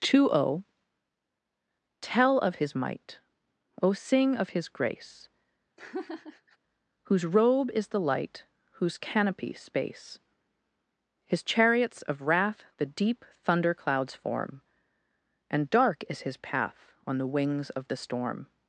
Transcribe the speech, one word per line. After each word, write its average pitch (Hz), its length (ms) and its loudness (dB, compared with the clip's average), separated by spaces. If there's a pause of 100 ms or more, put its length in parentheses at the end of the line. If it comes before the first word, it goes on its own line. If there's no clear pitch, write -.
Two 277 300 6
O 143 320 2 (1400)
tell 262 380 2
of 180 160 0
His 147 180 -4
might, - 460 -6 (640)
O 190 100 4
sing 262 420 2
of 202 140 -2
His 170 180 -4
grace, - 640 -6 (1700)
Whose 190 200 2
robe 233 480 4
is 214 180 -4
the 214 100 -2
light, 139 460 -4 (260)
whose - 260 -4
canopy - 560 -2
space. - 680 -8 (1040)
His - 200 -4
chariots 233 580 2
of 139 220 -6
wrath 180 420 0 (120)
the 151 100 -2
deep 208 360 -4 (200)
thunder 170 320 2
clouds 135 400 -2
form, 120 460 -6 (920)
And 147 180 -2
dark 233 400 2
is 143 120 -8
His 131 140 -8
path - 580 -6 (120)
on 131 140 -4
the 131 80 -2
wings 143 440 -2
of - 180 -8
the 131 80 -2
storm. 123 500 -6 (220)